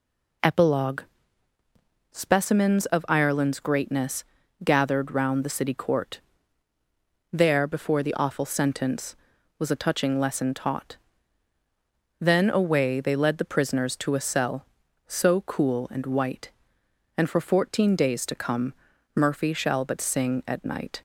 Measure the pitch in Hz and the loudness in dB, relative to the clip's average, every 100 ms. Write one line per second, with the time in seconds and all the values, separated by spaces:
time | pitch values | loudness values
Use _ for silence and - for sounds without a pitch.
0 | _ _ _ _ 156 165 165 139 135 135 | _ _ _ _ 2 4 4 4 0 -4
1 | - _ _ _ _ _ _ _ _ _ | -14 _ _ _ _ _ _ _ _ _
2 | _ - - 190 - 202 196 196 - 170 | _ -14 0 0 4 2 4 2 0 -2
3 | - 156 147 143 139 139 156 143 - 139 | 2 2 2 2 0 -2 0 0 0 -2
4 | 131 - - _ _ _ 170 143 139 139 | -2 -6 -12 _ _ _ 2 2 4 0
5 | 139 135 135 135 139 - 135 127 - 131 | -2 -2 0 -2 -2 -4 -4 -4 -2 -2
6 | - - _ _ _ _ _ _ _ _ | -2 -14 _ _ _ _ _ _ _ _
7 | _ _ _ 165 170 143 143 151 - 151 | _ _ _ 2 4 4 0 -4 -2 0
8 | 143 - 139 - 139 - 139 135 131 - | 0 -2 -4 -2 -4 0 -2 0 -4 -4
9 | - - _ _ _ _ 156 147 - - | -10 -18 _ _ _ _ -4 -2 -2 -2
10 | 135 135 135 - 131 131 135 135 - - | -2 0 -2 -2 -4 -2 -4 -4 -10 -20
11 | _ _ _ _ _ _ _ _ _ _ | _ _ _ _ _ _ _ _ _ _
12 | _ _ 165 170 202 190 180 151 131 131 | _ _ 2 4 4 2 2 2 2 0
13 | 135 139 151 156 - - 139 131 127 - | -2 2 0 0 -2 -2 0 0 -2 -4
14 | - 139 - 139 123 135 _ _ _ _ | -2 -2 0 -2 -2 -4 _ _ _ _
15 | _ - 180 185 - - 139 123 123 - | _ 0 2 2 -2 0 0 0 -4 -8
16 | 131 131 131 - - _ _ _ _ _ | -4 -2 -2 -4 -16 _ _ _ _ _
17 | _ - 165 170 - 185 - - 208 190 | _ -2 0 0 2 0 2 0 2 4
18 | 135 120 - 127 - 120 127 - _ _ | 2 0 -6 -6 -4 -2 -2 -6 _ _
19 | _ - 147 147 156 160 151 135 131 127 | _ 0 0 2 -4 -2 -2 -2 -2 -4
20 | - 143 127 127 - 123 - - - - | -2 -2 0 -2 -4 -6 -6 -6 -8 -12